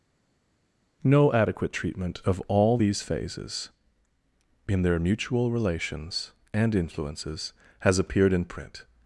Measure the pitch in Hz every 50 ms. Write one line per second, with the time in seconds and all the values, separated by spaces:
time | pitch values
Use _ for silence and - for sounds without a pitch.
0 | _ _ _ _ _ _ _ _ _ _ _ _ _ _ _ _ _ _ _ _
1 | - 135 139 147 147 147 - 117 107 98 92 - 92 80 - - - 87 - 92
2 | 90 87 - - - 104 90 85 - - 98 101 104 110 120 120 107 101 101 -
3 | - - 82 60 - - - - - - - - - - _ _ _ _ _ _
4 | _ _ _ _ _ _ _ _ _ _ _ _ _ - 98 92 90 87 85 82
5 | 85 90 107 117 - - 127 120 123 120 117 120 110 95 82 80 - - - 76
6 | 76 90 - - - - _ _ _ _ - 107 113 113 107 95 85 78 - -
7 | 76 71 76 - - 80 76 73 - - _ _ _ - _ _ - 101 92 95
8 | 90 - - 101 95 95 92 90 87 - - - 71 - - - - _ _ _
9 | _